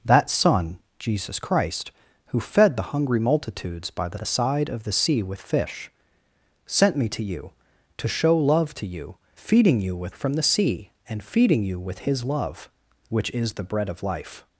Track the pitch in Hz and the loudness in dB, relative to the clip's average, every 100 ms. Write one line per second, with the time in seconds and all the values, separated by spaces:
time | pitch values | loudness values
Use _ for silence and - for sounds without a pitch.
0 | - 131 - - 180 107 82 90 _ _ | 8 6 6 2 4 4 0 -8 _ _
1 | - 104 - - - 175 85 - - _ | -4 -4 -4 -10 -2 0 0 -6 -12 _
2 | _ _ _ 123 - - 214 120 - 143 | _ _ _ -4 0 4 4 4 -4 -2
3 | 139 120 113 147 - - 90 85 - - | 0 2 2 0 -2 -8 -8 -8 -8 -6
4 | 87 92 - - 123 147 151 117 110 - | -6 -6 -6 -2 0 -2 -4 -6 -4 -2
5 | - 135 95 95 - 143 82 - - _ | 0 0 -2 -8 -2 -2 -2 -8 -16 _
6 | _ _ _ _ _ _ - - 202 151 | _ _ _ _ _ _ -6 2 2 2
7 | 113 - 107 80 76 _ _ _ _ - | -2 -2 -6 -6 -10 _ _ _ _ -8
8 | - - 160 165 143 160 160 - 98 87 | -6 0 4 4 4 2 0 -6 -8 -8
9 | 73 - _ - - 233 208 117 92 90 | -10 -14 _ -20 2 6 6 4 0 -4
10 | 87 - 139 147 - - 180 90 - _ | -6 -4 -2 0 0 2 2 0 -8 _
11 | - 110 - 226 240 131 98 90 90 - | -8 -8 -2 2 4 4 2 -4 -6 -4
12 | - 135 120 147 90 - - _ _ _ | -2 -2 -2 -4 -4 -8 -18 _ _ _
13 | _ 110 - 120 113 - 92 107 101 85 | _ -2 -2 -4 -4 -4 -4 -2 -2 -4
14 | 98 82 - - _ | -4 -6 -8 -18 _